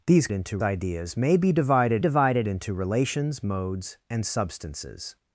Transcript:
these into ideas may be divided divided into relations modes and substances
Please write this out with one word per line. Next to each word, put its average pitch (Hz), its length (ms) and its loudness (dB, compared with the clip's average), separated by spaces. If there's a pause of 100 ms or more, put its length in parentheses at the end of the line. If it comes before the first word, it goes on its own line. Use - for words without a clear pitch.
these 160 240 6
into 98 280 -4
ideas 90 560 -4
may 147 220 4
be 185 120 2
divided 131 540 2
divided 131 500 2
into 98 260 -4
relations 127 680 -2
modes 95 540 -4 (120)
and 113 160 -2
substances - 920 -6 (180)